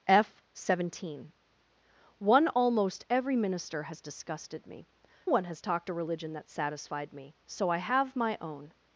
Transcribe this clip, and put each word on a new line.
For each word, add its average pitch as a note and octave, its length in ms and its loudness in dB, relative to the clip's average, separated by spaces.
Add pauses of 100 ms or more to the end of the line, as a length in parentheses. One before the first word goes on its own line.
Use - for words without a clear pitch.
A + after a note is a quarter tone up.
F, G3+ 340 4 (100)
seventeen. E3 800 -4 (840)
One B3 300 6
Almost A#3+ 600 2
every B3+ 280 2
minister F#3+ 480 -2
has - 180 -12
disgusted - 640 -12
me. - 220 -16 (360)
One A3 220 2
has E3+ 160 -8
talked E3+ 260 -2
a F3+ 60 -4
religion D#3+ 400 -4
that - 160 -10
satisfied D3 640 -6
me, C#3 220 -16 (100)
so F#3 240 -2
I E3+ 80 2
have B3+ 360 0
my A3+ 280 0
own.' D3+ 320 -12 (220)